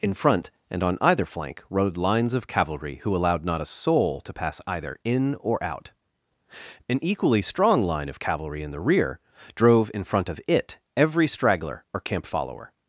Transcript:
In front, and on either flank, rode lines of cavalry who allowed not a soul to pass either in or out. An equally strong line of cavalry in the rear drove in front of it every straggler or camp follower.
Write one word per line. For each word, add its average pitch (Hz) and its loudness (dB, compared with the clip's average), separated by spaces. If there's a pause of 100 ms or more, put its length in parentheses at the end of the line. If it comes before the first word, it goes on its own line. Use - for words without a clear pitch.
In 98 -2
front, 123 2 (200)
and 87 -4
on 90 2
either 139 4
flank, 76 -12
rode 98 0
lines 110 2
of 127 -4
cavalry 76 -2
who 101 0
allowed 87 2
not 85 0
a 76 -4
soul 110 0
to - -14
pass 78 -6
either 78 -6
in 131 0
or - -4
out. 82 -8 (960)
An 123 2
equally 143 2
strong 185 2
line 76 -2
of 69 -12
cavalry 76 -4
in 73 -8
the 73 -8
rear 90 0 (340)
drove 113 6
in 101 -6
front 95 0
of 78 -8
it - 0 (180)
every 156 4
straggler 82 0
or 90 -4
camp - -4
follower. 65 -6 (160)